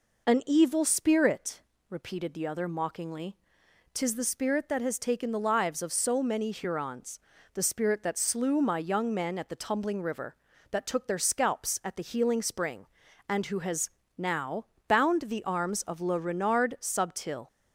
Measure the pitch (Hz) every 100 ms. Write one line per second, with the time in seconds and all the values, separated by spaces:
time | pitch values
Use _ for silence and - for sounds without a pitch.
0 | _ _ - 247 - 294 302 311 302 -
1 | - 311 269 151 - - _ _ _ 175
2 | - 185 165 160 156 151 175 160 160 -
3 | 165 160 175 - _ _ _ _ _ -
4 | 262 226 240 - 262 285 294 269 247 233
5 | 247 240 233 220 214 226 180 156 175 -
6 | - 247 262 220 220 202 185 160 139 127
7 | - - _ - - - 185 - 214 208
8 | 180 - - 233 262 294 262 165 165 196
9 | 233 208 170 190 214 165 - 214 208 202
10 | 170 151 123 _ _ _ _ 202 - 254
11 | - 185 - - 240 - - - 190 -
12 | 175 233 233 233 - - 165 110 - _
13 | - - - 202 196 196 175 202 - _
14 | _ - 180 165 135 180 - _ _ 220
15 | 294 349 247 220 - 180 175 202 - 165
16 | 175 175 170 175 196 233 247 - - -
17 | 185 - 170 139 113 _ _